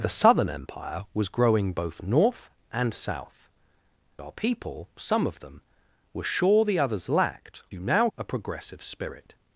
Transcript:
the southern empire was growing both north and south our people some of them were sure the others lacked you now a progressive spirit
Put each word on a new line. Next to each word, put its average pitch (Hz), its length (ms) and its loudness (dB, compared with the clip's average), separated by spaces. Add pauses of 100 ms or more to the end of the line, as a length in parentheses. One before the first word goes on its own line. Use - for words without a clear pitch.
the - 80 0
southern 190 400 6
empire 73 640 -8
was 104 160 0
growing 110 440 2
both 85 280 -4
north 151 480 0 (240)
and 120 180 0
south - 560 -6 (720)
our 73 100 -10
people 78 680 -4
some 208 300 0
of - 140 -4
them 71 220 -16 (520)
were 87 80 -4
sure 208 420 4
the 202 140 0
others 117 300 0
lacked 135 640 -2
you 90 80 -8
now 165 360 2
a 110 80 -6
progressive - 580 -6
spirit - 540 -10 (180)